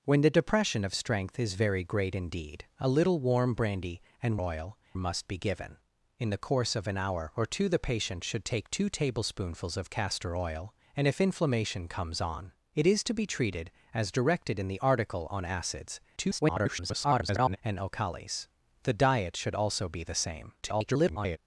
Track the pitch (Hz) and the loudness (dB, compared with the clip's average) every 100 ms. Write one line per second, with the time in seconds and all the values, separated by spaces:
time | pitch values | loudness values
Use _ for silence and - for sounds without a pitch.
0 | - 143 151 170 - 214 202 113 98 - | 4 6 8 6 4 2 4 0 0 -2
1 | - 107 95 - 113 92 107 95 90 107 | 0 0 0 -2 -2 2 2 2 0 0
2 | 95 95 87 87 76 78 - _ 135 135 | 2 0 -2 -4 -8 -12 -18 _ 2 4
3 | 175 175 127 123 127 117 110 95 87 85 | 4 4 4 4 4 2 0 0 -4 -8
4 | - _ 120 107 90 80 85 - _ 95 | -14 _ 0 2 0 -2 -6 -12 _ -4
5 | 92 82 - 92 104 90 - - _ _ | -2 -2 -4 -2 -2 -2 -6 -16 _ _
6 | _ _ 117 101 - 135 117 117 98 98 | _ _ -2 -2 2 2 2 -2 -2 -2
7 | 98 87 80 - 113 - 196 165 - 113 | 0 -2 -4 -2 -2 0 2 2 0 -2
8 | - 90 - 113 - 117 - - 202 - | -2 -6 -4 -6 -2 -4 -2 -2 -2 0
9 | 143 117 104 - 90 85 90 101 92 - | -2 0 -4 -4 -6 -4 -4 -4 -4 -4
10 | 98 - 90 87 87 78 90 _ _ - | -4 -4 -4 -2 -2 -4 -10 _ _ 0
11 | 143 - 190 - 156 117 107 101 85 - | 0 4 0 2 2 2 0 -4 -6 -6
12 | 82 85 87 78 95 _ _ - 160 208 | -4 -2 -4 -4 -12 _ _ 2 4 4
13 | - 220 214 - 113 90 82 _ _ 113 | 0 -2 -2 0 0 -2 -8 _ _ -2
14 | 104 131 127 175 - 101 95 98 135 127 | 0 2 2 2 -2 -2 -2 0 2 2
15 | 104 92 80 98 87 90 - 71 - - | 2 -4 -4 -4 -4 -4 -4 -8 -10 -14
16 | _ - 98 - 151 - 101 - 85 - | _ -4 -4 2 2 2 0 -2 -6 -2
17 | 143 127 - 98 - 98 113 92 95 - | 2 2 2 2 2 0 -4 -4 -6 -4
18 | 101 80 82 - - _ _ _ - 104 | -4 -4 -8 -10 -10 _ _ _ -4 4
19 | 135 131 90 - 120 95 104 - 92 85 | 4 4 0 -4 -4 0 0 0 -4 -6
20 | 80 85 - 78 - _ - 107 107 135 | -4 -4 -4 -8 -14 _ -2 -2 2 2
21 | 175 92 101 80 | 2 2 -4 -4